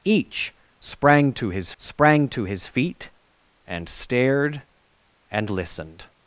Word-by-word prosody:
Each 210 +2 0 0.3
sprang 145 -1 +4
to 115 -2 -4
his 90 -2 -5
sprang 150 -1 +4
to 120 -1 -4
his 95 -2 -6
feet - - -4 0.6
and 85 -1 -8
stared 135 +3 +1 0.7
and 105 +1 -2
listened. 85 -4 -6
125 Hz, 115 wpm, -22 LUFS, 95-145 Hz, 0.7 s, sprang